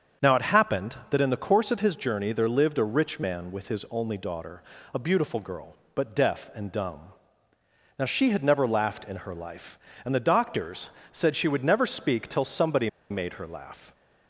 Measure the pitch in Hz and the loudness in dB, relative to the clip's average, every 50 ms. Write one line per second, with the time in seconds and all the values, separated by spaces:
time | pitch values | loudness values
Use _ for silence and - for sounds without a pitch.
0 | _ _ _ _ - 139 131 127 120 - 196 214 214 - 107 92 92 117 - - | _ _ _ _ 6 6 6 6 2 4 4 4 4 4 0 -2 -2 -6 -10 -12
1 | - - 143 139 139 131 127 - - - 196 214 214 - 240 196 208 208 160 - | -6 -2 2 2 2 2 0 -2 2 4 4 4 4 2 -2 0 0 -2 -2 0
2 | - 127 110 101 101 104 113 110 113 117 120 135 151 156 151 139 110 107 110 147 | -2 -2 -2 0 -2 -2 0 2 0 2 4 2 2 2 2 0 0 2 2 0
3 | 156 - - - - 95 90 87 87 90 92 98 95 - 113 101 - - 113 117 | 0 0 -2 -4 -4 -2 -2 -4 -6 -8 -8 -10 -6 -4 -6 -6 -6 -6 -4 -4
4 | 113 110 107 98 95 98 85 82 82 85 87 90 _ - - - - - - 131 | -2 -2 -4 -4 -4 -6 -6 -6 -8 -10 -14 -16 _ -20 -20 -20 -18 -8 -8 -6
5 | 120 156 190 190 151 - - 110 98 - 92 80 71 82 - _ _ _ _ 135 | 0 2 2 2 2 0 -2 -6 -4 -6 -8 -10 -10 -14 -20 _ _ _ _ -4
6 | 135 110 101 143 135 110 90 - - - - 110 104 98 - 107 98 90 80 71 | -4 -2 2 2 2 2 2 -2 -10 -14 -10 -8 -8 -6 -4 -4 -4 -4 -6 -10
7 | 78 92 - _ _ _ _ _ _ _ _ _ _ _ _ _ _ _ _ - | -16 -20 -20 _ _ _ _ _ _ _ _ _ _ _ _ _ _ _ _ -6
8 | 135 123 - - 269 254 208 190 135 143 147 139 135 117 110 107 107 107 101 - | -4 -4 0 2 2 2 2 4 4 4 4 4 4 2 2 2 2 0 -2 -6
9 | - - 95 95 - 101 90 85 85 85 82 87 - - - _ _ - - - | -10 -10 -10 -10 -8 -10 -10 -8 -10 -12 -12 -14 -16 -20 -20 _ _ -20 -20 -12
10 | - 127 135 127 117 165 175 220 240 - - - 87 82 90 - - - - - | -6 -2 -2 2 4 4 4 4 2 0 -4 -6 -4 -4 -10 -12 -12 -14 -16 -20
11 | - - - - - 160 143 - - 160 143 135 123 147 190 233 262 - - - | -20 -18 -4 2 2 2 2 2 0 0 0 2 4 2 4 4 2 -2 -2 -4
12 | - 151 127 113 - - - 147 135 - - - 170 160 147 135 117 107 _ _ | 0 0 0 0 -2 -2 -2 -2 -2 0 0 0 0 2 2 0 0 0 _ _
13 | _ _ 101 98 87 90 - - 90 82 82 76 69 67 - - - - _ _ | _ _ -4 -4 -4 -6 -6 -10 -12 -10 -10 -12 -12 -14 -18 -20 -20 -20 _ _
14 | _ _ _ _ _ | _ _ _ _ _